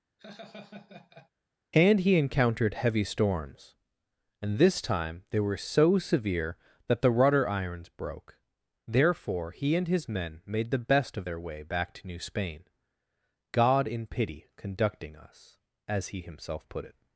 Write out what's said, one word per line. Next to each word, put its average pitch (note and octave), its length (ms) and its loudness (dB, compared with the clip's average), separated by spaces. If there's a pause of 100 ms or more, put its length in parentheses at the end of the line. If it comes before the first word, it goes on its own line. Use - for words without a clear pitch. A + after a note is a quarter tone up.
(1800)
And F#3+ 240 8
he F#3 160 6
encountered B2 580 2
heavy A2 280 0
storms, F#2 720 -2 (680)
and G#2 180 -4
this F3+ 220 4
time E2+ 500 -4
they G#2+ 100 0
were G2+ 160 0
so E3+ 420 2
severe F2+ 580 -2 (300)
that A#2+ 160 0
the C3 80 6
rudder C3 380 4
irons F2+ 400 -6
broke. - 520 -12 (460)
Therefore A2+ 640 0
he C#3+ 240 -2
and F3 140 -2
his F3 180 0
men E2+ 400 -4
made A2+ 240 -4
the C3 80 0
best C3+ 380 0
of F#2 100 -6
their E2+ 160 -6
way D#2+ 220 -10
back E2+ 320 -4
to - 120 -16
New F2 120 -8
Spain, E2+ 460 -6 (880)
"God C3 360 4
in A#2 180 -6
pity E2 500 -4
conducting G2 600 -4
us,' - 440 -20 (280)
as G#2 200 -4
he F#2+ 120 -8
himself D#2+ 480 -10
put D#2 160 -8
it. - 100 -18 (220)